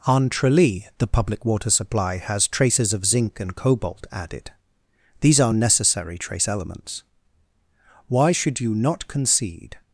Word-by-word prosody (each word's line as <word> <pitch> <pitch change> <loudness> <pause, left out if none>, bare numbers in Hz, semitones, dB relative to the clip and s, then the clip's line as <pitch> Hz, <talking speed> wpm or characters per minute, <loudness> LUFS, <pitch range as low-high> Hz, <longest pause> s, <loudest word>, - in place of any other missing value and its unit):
On 130 0 +2
Tralee 130 - +2
the 120 - -1
public 115 -1 -4
water 110 0 -2
supply 95 -3 0
has 100 +1 0
traces 125 -3 +1
of 100 -3 -5
zinc 115 +1 +1
and 90 -2 -9
cobalt 130 +3 -3
added. - - -12 0.7
These 145 0 +5
are 120 -5 +3
necessary 110 -6 +2
trace - - -3
elements. - - -9 1.0
Why 140 +7 +2
should 150 -7 -2
you 115 -2 -2
not 135 +10 -3
concede 115 - -1
115 Hz, 140 wpm, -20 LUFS, 105-130 Hz, 1.0 s, These